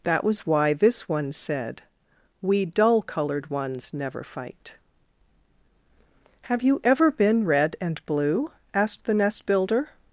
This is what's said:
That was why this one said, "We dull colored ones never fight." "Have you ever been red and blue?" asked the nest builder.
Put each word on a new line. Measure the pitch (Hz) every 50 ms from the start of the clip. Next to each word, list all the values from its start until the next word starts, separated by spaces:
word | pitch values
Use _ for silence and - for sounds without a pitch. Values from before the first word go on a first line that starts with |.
| _
That | 175 165 - -
was | 214 214 - -
why | 165 156 151 151 151 151
this | 151 208 233 233 - -
one | - 160 151 147 139
said, | 147 - - - 151 135 120 113 127 - _ _ _ _ _ _ _ _ _ _ _ _
"We | - 185 202 202 196
dull | 170 - - 214 233 233 220
colored | 214 - - 165 147 147 143 147 135 143
ones | 147 139 135 131 131 127 - - -
never | 143 139 135 - 120
fight." | 117 - - 143 127 - - _ _ - - _ _ _ _ _ _ _ _ _ _ _ _ _ _ _ _ _ _ _ _ _ _ _ _ _ _ _ _ _ _ _ _ _ _
"Have | - 240 240 254
you | 262 277 - -
ever | 240 269 254 320 311
been | 294 - 202 208 226 233 214
red | 170 143 143 151 160 - -
and | 185 170 160 - _
blue?" | - 151 147 147 147 160 226 294 320 _ _ _ _ -
asked | 196 208 214 - _ _
the | - 214
nest | 208 202 208 208 - _
builder. | - 196 190 190 190 214 247 302 - _ _ _ _